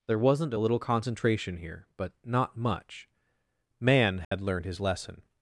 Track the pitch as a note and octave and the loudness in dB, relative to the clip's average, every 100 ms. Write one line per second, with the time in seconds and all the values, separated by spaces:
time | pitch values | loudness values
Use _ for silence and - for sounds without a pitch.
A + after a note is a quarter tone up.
0 | - A2 B2+ C#3+ D#3+ A2 A2 A#2 - A#2 | 0 2 4 4 0 0 2 2 2 0
1 | B2 A2 A#2 A2 - F2 E2 E2+ - - | 0 0 2 2 -2 -8 -10 -14 -18 -10
2 | F#2 _ A#2 B2 C3 A2+ A#2 F#2+ - - | -10 _ -2 -2 -2 -4 -4 -4 -8 -20
3 | - _ _ _ _ _ _ _ A#2 C3+ | -20 _ _ _ _ _ _ _ 4 4
4 | G#2+ F#2+ F2 F#2+ G2 F#2 E2+ F2 G2 F2+ | 4 0 -6 -4 -2 -4 -4 -4 -2 -2
5 | - E2 _ _ | -8 -18 _ _